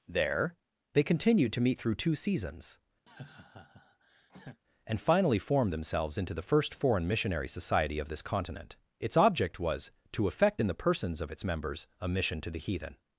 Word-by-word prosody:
there 170 +2 0 0.4
they 145 - +5
continued 170 - +3
to 120 - -1
meet 125 +1 +2
through 115 -2 -2
two 165 -2 +1
seasons, 185 +2 -1 2.1
and 110 -2 -4
finally 170 +1 +4
formed 135 -9 +1
themselves 80 0 -1
into 90 -4 -4
the 80 - -6
first 150 0 +2
Foreign 105 -11 +1
Missionary 110 +1 -1
Society 75 0 +2
of 75 -1 -5
this 80 - +1
continent. - - -6 0.2
Its - - +1
object - - +4
was - - -1 0.2
"to - - 0
effect 205 +1 +2
in - - +2
the - - -2
persons 95 - 0
of - - -6
its - - -4
members 80 -2 -4
a 90 - -5
mission 90 -3 -1
to 80 - -7
the 80 - -7
heathen." 80 - -7
110 Hz, 170 wpm, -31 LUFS, -, 2.1 s, they